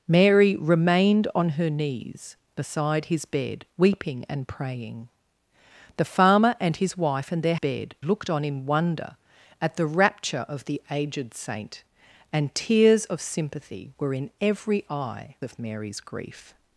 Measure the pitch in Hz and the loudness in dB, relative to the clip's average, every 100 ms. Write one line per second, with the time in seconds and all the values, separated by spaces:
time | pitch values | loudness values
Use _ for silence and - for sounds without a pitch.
0 | - 170 202 202 202 190 156 170 175 175 | 4 6 8 8 6 4 2 4 4 4
1 | 196 208 208 - 190 147 165 151 147 120 | 4 4 2 0 0 0 -2 -2 -4 -6
2 | - - - - _ - 139 - 151 156 | -10 -14 -18 -20 _ -10 -6 -4 -2 -2
3 | 156 165 - 143 120 107 - - 190 190 | -2 -4 -2 -4 -4 -8 -14 2 2 2
4 | 160 127 - 139 131 - 135 123 110 113 | -6 -8 -8 -8 -8 -8 -8 -8 -10 -12
5 | 117 _ _ _ _ _ _ - - - | -16 _ _ _ _ _ _ -20 -14 -4
6 | 160 - 185 202 226 233 180 156 190 185 | -2 4 6 6 4 2 -2 -2 -4 -2
7 | 160 135 135 170 160 165 143 120 104 - | -2 -2 -4 -2 -2 -2 -2 -4 -8 -8
8 | 147 214 - 151 147 139 135 151 170 160 | -4 -2 -2 -2 -2 -6 0 0 0 -2
9 | - - _ _ _ _ 160 - 156 160 | -8 -16 _ _ _ _ -6 -2 -2 4
10 | 202 - - 143 123 143 - 143 _ 143 | 4 2 -6 -6 -6 -10 -6 -8 _ -6
11 | 147 143 120 - - 107 107 - _ _ | -4 -6 -10 -10 -8 -8 -10 -16 _ _
12 | _ _ _ 156 143 - - 220 220 220 | _ _ _ -2 -2 -4 0 6 6 6
13 | - 175 - - 151 151 - 98 117 - | 0 -8 -6 -6 -6 -8 -12 -14 -14 -6
14 | 143 131 139 _ 208 202 - 208 - 147 | -4 -4 -8 _ -2 -2 -2 -4 -2 -6
15 | 131 107 110 - 127 - 113 107 107 101 | -6 -8 -14 -12 -12 -8 -8 -8 -8 -10
16 | - 104 - - - _ _ | -12 -12 -12 -16 -20 _ _